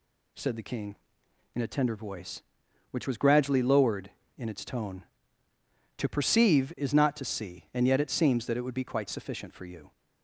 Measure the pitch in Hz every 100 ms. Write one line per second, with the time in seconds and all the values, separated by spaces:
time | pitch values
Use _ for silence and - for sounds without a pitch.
0 | _ _ _ - 135 113 - 120 104 101
1 | _ _ _ _ _ 127 113 - 127 107
2 | 107 95 90 - _ _ _ _ _ 127
3 | 139 117 139 151 143 135 123 139 127 101
4 | 101 _ _ - 117 104 - 123 107 95
5 | - _ _ _ _ _ _ _ _ -
6 | - - - 226 233 147 135 151 139 147
7 | 147 - - - 98 90 _ 123 123 131
8 | 147 - 151 120 - 120 123 123 127 113
9 | 104 - - 117 92 - 90 87 73 _
10 | _ _